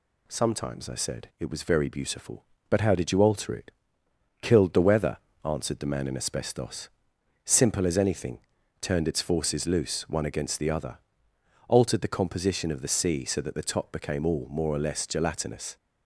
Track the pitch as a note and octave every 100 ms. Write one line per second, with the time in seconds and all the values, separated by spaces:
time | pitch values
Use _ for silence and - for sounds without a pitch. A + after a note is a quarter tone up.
0 | _ _ _ - A2+ A2 B1+ - - A#1+
1 | - A#1 - _ D#2+ D#2 - D#2+ C#2+ C#2+
2 | C2+ - - G#1+ _ _ _ G#2 G#2+ F#2
3 | E2+ F#2+ G#2+ G#2 - - - _ _ _
4 | _ _ _ _ - A2+ F#2 F#2+ F2+ G#2+
5 | E2+ - _ _ D#2 D2 - C#2+ C#2+ C#2
6 | C2+ C2 - C#2 - - B1+ - - _
7 | _ _ _ _ - - B2 G2 F2+ F2
8 | G2 F2 B1+ A#1 _ _ _ _ - F2+
9 | D#2 - - E2+ D2+ D2+ E2 F2+ C#2+ -
10 | - D#2 D2+ D#2 D2 - D2+ D#2 C2+ -
11 | _ _ _ _ _ _ - A#2+ A#2+ G#2
12 | G#2 - F2+ F#2 F#2 F2+ E2 C#2 C#2+ -
13 | F2+ D2 B1+ - C#2 - - - - -
14 | - D2 D#2+ D#2 B1 D2 D#2+ D2 D2+ -
15 | - D#2+ E2 - - - - - _ _